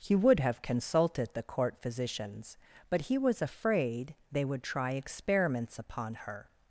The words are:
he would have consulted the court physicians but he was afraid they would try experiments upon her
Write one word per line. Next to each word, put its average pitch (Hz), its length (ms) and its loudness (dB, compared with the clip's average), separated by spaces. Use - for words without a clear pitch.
he 202 120 4
would 208 240 8
have 131 240 0
consulted 139 680 2
the 117 100 -6
court - 360 -2
physicians 113 760 -6
but 175 140 0
he 262 140 0
was 269 240 2
afraid 139 760 -2
they 143 120 0
would 135 200 -4
try 131 300 -4
experiments 135 840 -2
upon 113 380 -8
her 104 260 -12